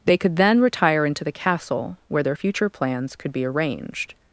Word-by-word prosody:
They 180 - +6
could 180 -2 0
then 205 +6 +6
retire 165 -11 +4
into 145 +2 -2
the 150 - -4
castle, 180 +2 -3
where 150 -1 0
their 135 0 -1
future 200 +8 -1
plans 130 -7 -4
could - - -8
be 130 -1 -3
arranged. 140 +1 -4
155 Hz, 195 wpm, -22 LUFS, 140-195 Hz, -, They